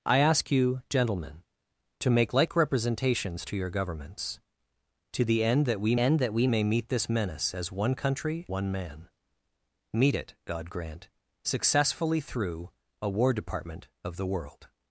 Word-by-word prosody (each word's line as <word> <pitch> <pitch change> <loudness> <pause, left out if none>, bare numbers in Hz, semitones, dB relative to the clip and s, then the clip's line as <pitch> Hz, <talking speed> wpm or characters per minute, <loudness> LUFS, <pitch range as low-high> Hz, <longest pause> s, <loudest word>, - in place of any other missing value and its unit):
I 125 - +4
ask 150 +2 +5
you, 130 -2 +2
gentlemen, 90 - -1 0.6
to - - +1
make 120 -1 +4
like 140 +7 +3
representations 120 - +1
to 105 - -5
your 90 -1 -3
governments, 85 -6 -5 0.7
to 125 - +2
the 115 -1 +2
end 130 +6 +3
that 115 -4 0
we 110 +4 +2
end 135 +5 +4
that 125 -4 +1
we 115 +4 +3
may 115 -4 +3
meet 115 +2 0
this 120 -4 0
menace 90 -9 -1
as 90 0 -5
one 105 +7 0
country 155 +6 -3
one 95 0 -3
man; 85 -3 -8 0.8
meet 130 +5 +4
it, - - -7
God 85 0 -6
grant, 85 0 -9 0.3
successfully 160 +2 +3
through 90 - -5 0.3
a 105 - -1
War 125 +6 +3
Department 110 - -7 0.2
of 90 -1 -6
the 95 +1 -4
World." 85 -6 -6
115 Hz, 160 wpm, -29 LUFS, 90-130 Hz, 0.8 s, ask